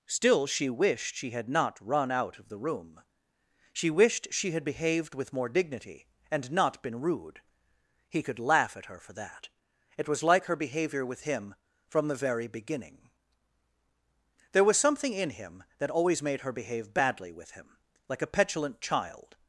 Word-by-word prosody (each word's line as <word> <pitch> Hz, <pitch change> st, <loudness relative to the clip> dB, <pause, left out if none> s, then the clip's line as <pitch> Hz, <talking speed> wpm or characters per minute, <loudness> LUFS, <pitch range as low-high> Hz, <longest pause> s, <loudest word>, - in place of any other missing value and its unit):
Still 240 Hz, -, +4 dB
she 140 Hz, 0 st, 0 dB
wished 120 Hz, -, +1 dB
she 130 Hz, -, -6 dB
had 120 Hz, 0 st, -6 dB
not 160 Hz, +4 st, +1 dB
run 135 Hz, +5 st, 0 dB
out 125 Hz, -2 st, -2 dB
of -, -, -24 dB
the 105 Hz, -2 st, -12 dB
room; 85 Hz, -, -6 dB, 0.7 s
she 165 Hz, -, +1 dB
wished 220 Hz, +9 st, +5 dB
she 190 Hz, -3 st, 0 dB
had 165 Hz, -2 st, -3 dB
behaved 160 Hz, +1 st, -1 dB
with 135 Hz, 0 st, -7 dB
more 130 Hz, -2 st, -2 dB
dignity, 160 Hz, +2 st, -3 dB, 0.2 s
and 140 Hz, -4 st, -2 dB
not 190 Hz, +4 st, +2 dB
been 120 Hz, -2 st, -7 dB
rude; 165 Hz, -, -3 dB, 0.7 s
he -, -, -2 dB
could -, -, -6 dB
laugh -, -, +4 dB
at -, -, -13 dB
her -, -, -14 dB
for -, -, -19 dB
that; -, -, -12 dB, 0.5 s
it -, -, -4 dB
was 150 Hz, 0 st, 0 dB
like 180 Hz, +3 st, +6 dB
her 170 Hz, -1 st, 0 dB
behavior 155 Hz, -3 st, -2 dB
with 125 Hz, 0 st, -8 dB
him 110 Hz, -10 st, -4 dB, 0.3 s
from 155 Hz, -1 st, +1 dB
the 145 Hz, -, -2 dB
very 120 Hz, -3 st, -2 dB
beginning; 115 Hz, -2 st, -9 dB, 1.4 s
there 190 Hz, +1 st, +8 dB
was 215 Hz, 0 st, +7 dB
something 285 Hz, -2 st, +4 dB
in 195 Hz, -6 st, -2 dB
him 90 Hz, -6 st, -15 dB
that 140 Hz, -, -2 dB
always 165 Hz, -2 st, +2 dB
made 140 Hz, -2 st, -2 dB
her 130 Hz, 0 st, -5 dB
behave 115 Hz, -4 st, -7 dB
badly 125 Hz, -10 st, +1 dB
with 85 Hz, -, -17 dB
him, -, -, -20 dB, 0.3 s
like -, -, -6 dB
a -, -, +1 dB
petulant 165 Hz, -6 st, 0 dB
child. -, -, -4 dB
145 Hz, 180 wpm, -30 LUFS, 125-165 Hz, 1.4 s, there